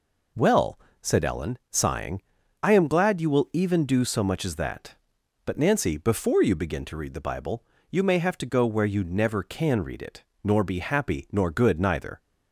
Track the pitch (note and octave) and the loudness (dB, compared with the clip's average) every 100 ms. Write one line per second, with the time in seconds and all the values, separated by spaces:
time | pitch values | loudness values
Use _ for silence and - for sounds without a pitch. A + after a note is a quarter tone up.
0 | _ _ _ - E3 B3 A#1+ - _ _ | _ _ _ 0 4 4 2 -6 _ _
1 | - G2+ D2 A#1+ E2 B2+ _ - F2 - | 0 0 0 -4 -6 -8 _ -2 0 -2
2 | - G2 _ _ _ _ F3+ G#3 D#3 D#3 | -6 -10 _ _ _ _ 4 4 6 2
3 | G#3 F#3 D#3+ C#3+ - D#3+ F#3 F3 C3+ B2+ | 2 0 2 2 2 -2 0 0 2 2
4 | B2 - F#2+ F#2 G2 D#2+ C#2 - - _ | 2 0 0 0 -4 -4 -6 -6 -16 _
5 | _ _ _ _ - G#2 D#3+ G#3+ F#2+ D2 | _ _ _ _ -8 0 2 2 0 0
6 | - A2 A3+ F#4+ G#3+ E2 E2 D2 C#2 D#2 | -2 0 2 2 2 0 -2 -6 -8 -10
7 | C#2+ C#2 C#2 C2 C2+ A2+ _ _ _ E3 | -8 -8 -8 -6 -6 -8 _ _ _ -2
8 | F#3+ F3+ F3+ - B2+ B2+ A#2+ G#2+ G#2 G2+ | 0 0 0 -4 -2 0 2 2 0 0
9 | F2 F#2 A2 G#2 - - D#3+ A#2 C#2+ A#1+ | -2 0 0 -2 -6 -4 0 0 -2 -8
10 | - - _ _ G2+ G2+ F2+ F#2 - C#3+ | -12 -16 _ _ 0 2 2 -4 -2 -4
11 | C#3 C#2+ - G2+ F2+ D#2 A#2 D#2+ F#2+ D#2 | -2 -6 -2 -2 0 2 2 4 0 0
12 | - - _ _ _ | -4 -16 _ _ _